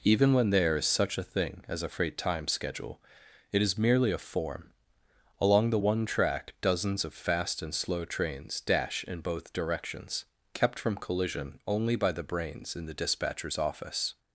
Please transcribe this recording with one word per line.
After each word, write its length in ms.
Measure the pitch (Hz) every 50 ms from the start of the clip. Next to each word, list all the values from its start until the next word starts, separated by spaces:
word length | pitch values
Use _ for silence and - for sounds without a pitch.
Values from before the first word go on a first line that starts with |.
| -
Even 300 | 104 107 113 135 139 135
when 160 | 127 120 101
there 280 | 98 95 87 82 80
is 100 | 76 -
such 320 | - - - 101 95 - -
a 40 | 90
thing 400 | - - 95 87 - 87 87 -
as 160 | - 85 82 85
a 60 |
freight 280 | 78 - - 87 78 -
time 320 | - - 92 85 80 80
schedule, 520 | - - - - - - - - - - - _ - - - - - - - _ _
it 100 | - 101
is 160 | 104 101 -
merely 340 | 107 110 117 123 127 131 110
a 60 | 87
form. 520 | - - - - 90 82 76 65 - - - _ _ _ _ _ _ _ _ _ _ _ _ _ _
Along 300 | - 101 101 104 113 117
the 60 | 113
one 300 | 107 98 104 107 110 110
track 480 | - - - 95 78 71 71 - - - _
dozens 420 | - 95 92 87 98 101 101 98
of 120 | - 80 -
fast 480 | - - - 87 87 87 - - -
and 120 | 90 78 76
slow 300 | - - - 90 87 85
trains 560 | - - - 90 80 69 67 - - - -
dash 440 | - - 95 78 67 - - - - -
in 120 | 92 82
both 320 | 80 90 85 82 - - -
directions, 720 | 92 85 80 85 80 - - - - 92 92 - - - _ _ _ _ _
kept 260 | _ - 127 120 - -
from 180 | - 120 101
collision 640 | 95 - - 92 90 92 87 - 76 71 69 - - _
only 300 | - 104 107 110 117 120
by 160 | 101 101 92
the 100 | 82 -
brains 540 | 80 - 87 85 85 76 73 - - - -
in 80 | 85 82
the 100 | 78 76
dispatcher's 640 | - 80 76 - - - 73 - - - 76 - -
office. 580 | 76 73 - - - 78 - - - - - _ _ _